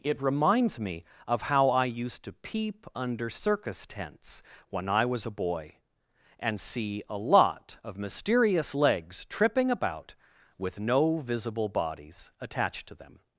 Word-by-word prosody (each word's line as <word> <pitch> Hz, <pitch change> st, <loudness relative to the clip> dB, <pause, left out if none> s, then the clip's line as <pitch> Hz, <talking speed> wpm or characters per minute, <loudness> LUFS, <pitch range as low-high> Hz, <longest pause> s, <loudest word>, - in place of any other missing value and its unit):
It 145 Hz, 0 st, -2 dB
reminds 155 Hz, -, +3 dB
me 90 Hz, -6 st, -6 dB, 0.2 s
of 120 Hz, -1 st, 0 dB
how 135 Hz, -2 st, +5 dB
I 130 Hz, 0 st, +4 dB
used 120 Hz, 0 st, -5 dB
to -, -, -11 dB
peep 215 Hz, -1 st, -6 dB
under 120 Hz, -2 st, -3 dB
circus 210 Hz, -, -1 dB
tents -, -, -10 dB, 0.3 s
when 95 Hz, +2 st, -5 dB
I 105 Hz, +3 st, +4 dB
was 125 Hz, -2 st, -2 dB
a -, -, -5 dB
boy 85 Hz, -6 st, -4 dB, 0.6 s
and 110 Hz, -3 st, -2 dB
see 105 Hz, -2 st, -4 dB
a 105 Hz, -, -6 dB
lot 100 Hz, -, +4 dB
of 105 Hz, -3 st, -11 dB
mysterious 190 Hz, -, +2 dB
legs 95 Hz, -, +1 dB
tripping 255 Hz, +4 st, +2 dB
about 85 Hz, -, -3 dB, 0.4 s
with 95 Hz, +2 st, -6 dB
no 135 Hz, +9 st, +3 dB
visible 115 Hz, -5 st, -3 dB
bodies 80 Hz, -5 st, -5 dB
attached -, -, -3 dB
to -, -, -15 dB
them. -, -, -21 dB
120 Hz, 150 wpm, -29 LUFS, 100-150 Hz, 0.6 s, how